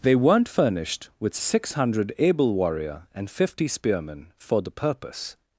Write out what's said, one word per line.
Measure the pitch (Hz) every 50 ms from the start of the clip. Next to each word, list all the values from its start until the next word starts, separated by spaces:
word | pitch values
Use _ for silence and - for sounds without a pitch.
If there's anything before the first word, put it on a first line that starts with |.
| -
They | 131 131
weren't | 127 123 151 196 240 240 -
furnished | - - 156 117 95 85 80 - - - - - _ _
with | 107 104 -
six | - - - - 220 - - -
hundred | 151 131 120 110 110 104 101 -
able | - 147 175 180 151 139 120 101
warrior | 95 92 85 80 76 78 76 73 78 85 _ _
and | 98 101 101
fifty | - - 185 185 - - 165
spearmen | 139 - - - 117 101 87 78 76 76 73 73 82 _
for | _ - - 120 107
the | 92 -
purpose. | _ - 143 151 139 _ - - - - - - - _ _ _ _